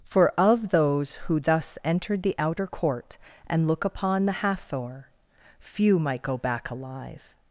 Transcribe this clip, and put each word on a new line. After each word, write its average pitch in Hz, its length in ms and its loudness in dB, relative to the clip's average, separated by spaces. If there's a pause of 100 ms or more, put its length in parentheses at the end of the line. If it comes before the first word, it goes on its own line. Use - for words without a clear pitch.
For - 340 4
of 214 320 4
those 143 460 2 (120)
who 160 120 2
thus 160 440 0
entered 180 400 -2
the 190 140 0
outer 165 300 -2
court - 520 -4 (300)
and 160 200 2
look 160 180 0
upon 190 400 0
the 196 60 2
Hathor, 139 800 -6 (500)
few 202 400 2
might 139 220 -2
go 131 160 -4
back 120 340 -4
alive. 131 680 -12 (140)